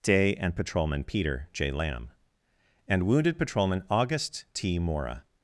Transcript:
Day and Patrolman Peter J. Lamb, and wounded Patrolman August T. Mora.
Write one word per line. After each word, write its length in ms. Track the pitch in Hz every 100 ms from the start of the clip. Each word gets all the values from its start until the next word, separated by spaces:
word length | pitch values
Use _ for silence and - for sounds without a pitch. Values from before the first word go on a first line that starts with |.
Day 320 | - 98 98
and 200 | - 90
Patrolman 480 | - - 90 78 71
Peter 460 | 71 107 78 65 73
J. 200 | - 71
Lamb, 380 | 69 80 60 60 _ _ _ _ _ _ _ -
and 180 | 190 180
wounded 320 | 139 160 160
Patrolman 460 | 165 104 95 92 -
August 560 | 107 123 151 - - -
T. 240 | - 98 85
Mora. 460 | 85 76 64 60 _ _